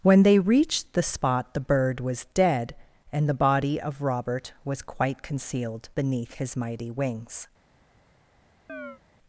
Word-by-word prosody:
When 195 Hz, 0 st, +9 dB
they 205 Hz, 0 st, +8 dB
reached 240 Hz, -, +3 dB
the 175 Hz, -, +2 dB
spot 125 Hz, -4 st, -1 dB
the 150 Hz, -, -3 dB
bird 130 Hz, -1 st, +1 dB
was 125 Hz, -1 st, -4 dB
dead, 155 Hz, -10 st, +2 dB, 0.4 s
and 150 Hz, +1 st, +1 dB
the 145 Hz, -, +2 dB
body 140 Hz, +3 st, +2 dB
of 150 Hz, -2 st, -7 dB
Robert 125 Hz, -2 st, -3 dB
was 140 Hz, -1 st, -5 dB
quite 130 Hz, +1 st, -3 dB
concealed 125 Hz, -5 st, -6 dB
beneath 130 Hz, -5 st, -3 dB
his 135 Hz, -3 st, -6 dB
mighty 115 Hz, -1 st, -6 dB
wings. 115 Hz, -2 st, -6 dB
135 Hz, 135 wpm, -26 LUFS, 125-150 Hz, 0.4 s, When